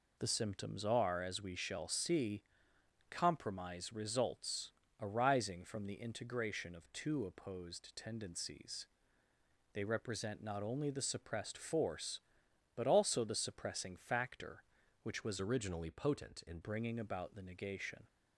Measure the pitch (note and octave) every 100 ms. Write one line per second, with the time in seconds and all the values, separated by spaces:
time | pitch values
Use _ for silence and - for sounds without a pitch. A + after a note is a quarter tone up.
0 | _ _ A2+ - G#2+ F#2+ A2 G#2 G#2 A#2+
1 | F#2+ F2 F#2 F#2 G2 F2+ - F#2 E2 -
2 | - E3+ A2+ G#2 _ _ _ _ _ _
3 | _ - F3 E3 A2+ F#2+ F2+ F2+ - A2
4 | G#2+ A#2 G#2+ - - - - _ _ -
5 | G#2 A2 C3 C#3 G2+ F2 - A2 G2+ G2+
6 | A#2 A2 A#2+ B2 A2 - - E2+ - -
7 | D3+ D3 F#2+ - - F#2 F2 E2+ - -
8 | - A2+ G2 E2+ - - - - - _
9 | _ _ _ _ _ _ _ G#2 G#2 A2
10 | - G#2+ A2 G#2 G#2+ G2+ G#2 C3+ D3 C3+
11 | - - - G#2+ - - - D#3+ G#2+ D2
12 | - - _ _ _ _ _ - A#2+ F#3+
13 | G#3 - G#2+ G#2+ - - G2+ - F#2 F2+
14 | - A#2+ B2+ - - - _ _ _ _
15 | A2+ - A#2 F#2 G2 B2+ G2 E2 E2 -
16 | C#3+ C#3+ - - - E2+ G#2 G#2+ A#2 A#2
17 | G#2 F#2+ E2+ G2+ F#2 F2+ G2 G2 - -
18 | - _ _